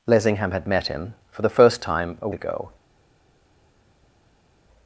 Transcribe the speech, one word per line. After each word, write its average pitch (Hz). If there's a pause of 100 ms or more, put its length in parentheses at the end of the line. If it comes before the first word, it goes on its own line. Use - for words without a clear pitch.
Lessingham 107
had 92
met 98
him 92 (160)
for -
the 110
first 120
time 85
a 107
ago. - (2250)